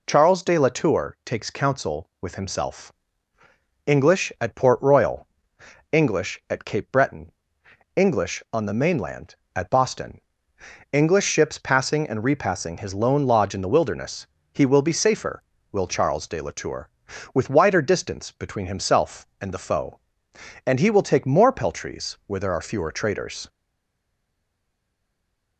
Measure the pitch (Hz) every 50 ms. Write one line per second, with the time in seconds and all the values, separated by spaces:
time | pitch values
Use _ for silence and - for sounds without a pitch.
0 | _ - - 147 151 175 190 180 - - 175 165 139 123 - - - 165 120 87
1 | 73 69 - _ _ - 131 110 - - _ - 143 143 135 - - 87 76 76
2 | - _ _ _ - 90 - - 98 90 - 87 71 65 - - - - _ _
3 | _ _ _ _ _ _ _ _ _ _ _ _ _ _ _ _ _ - 147 143
4 | 131 156 185 190 - - - _ 120 110 - - - 127 123 - - 139 143 135
5 | 101 71 64 - - _ _ _ _ _ _ _ - - - _ _ _ - 160
6 | 156 123 98 87 92 - - - _ _ 104 101 - - - 107 90 _ - 131
7 | 135 - - 80 78 - _ _ _ _ _ _ _ - - _ _ _ _ 170
8 | 190 202 139 - - - - - - _ - 113 107 101 104 113 139 175 185 127
9 | 87 69 64 62 76 - - _ _ _ _ 95 90 _ - 131 131 - - -
10 | - - - - _ _ _ _ _ _ _ _ - - - - - _ - 147
11 | 151 160 185 202 196 - - - 151 151 - - - - 135 131 131 - - 151
12 | 156 - 113 107 104 135 147 - - 104 90 - - 85 82 - 107 98 90 98
13 | 113 123 139 147 143 127 117 110 101 98 107 98 92 92 117 165 165 113 85 67
14 | 65 - - - - _ _ _ _ _ _ - 143 127 135 143 139 165 160 -
15 | - 214 220 - - 73 - - _ _ _ _ _ _ - 101 92 87 - -
16 | 95 80 71 78 - - - 80 71 73 - - - 80 65 64 76 _ _ _
17 | _ - - - - - _ 135 - - 131 151 180 202 190 175 139 - 185 165
18 | - - 82 - - - _ _ 98 - - 110 95 90 101 90 - - 143 107
19 | 78 - - - - _ _ _ 104 98 90 92 - - 98 76 65 67 - _
20 | _ _ _ _ _ _ _ - - - - - _ 131 131 127 160 220 214 202
21 | 165 - 165 139 - 131 135 175 226 262 - - 123 87 - - - 73 - 80
22 | - - - _ _ - 101 95 95 98 87 82 - - - 104 82 78 - -
23 | - 107 98 - 58 - - - - - _ _ _ _ _ _ _ _ _ _
24 | _ _ _ _ _ _ _ _ _ _ _ _ _ _ _ _ _ _ _ _
25 | _ _ _ _ _ _ _ _ _ _ _